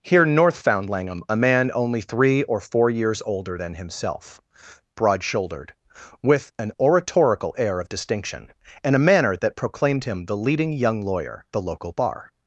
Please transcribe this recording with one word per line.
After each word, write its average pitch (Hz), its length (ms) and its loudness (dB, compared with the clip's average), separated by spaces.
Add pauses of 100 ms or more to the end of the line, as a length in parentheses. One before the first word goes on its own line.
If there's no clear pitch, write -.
Here 175 220 4
North 160 300 4
found 101 340 0
Langham 92 400 -6
a 110 60 2
man 127 380 2
only 120 280 -2
three 135 420 2
or 110 160 -2
four 117 300 2
years 110 340 -2
older 95 360 -4
than 85 180 -6
himself, - 680 -10 (540)
broad 101 280 2
shouldered, 85 500 -6 (480)
with 139 360 2
an 107 220 -6
oratorical 143 760 2
air 101 220 -2
of 90 80 -8
distinction 98 640 -8 (320)
and 135 120 2
a 131 40 4
manner 147 360 4
that 104 200 -2
proclaimed 139 480 -2
him 90 220 -6
the 104 100 -4
leading 156 360 -2
young 113 300 0
lawyer 87 500 -6
the 107 80 -2
local 87 320 -8
bar. - 400 -6 (140)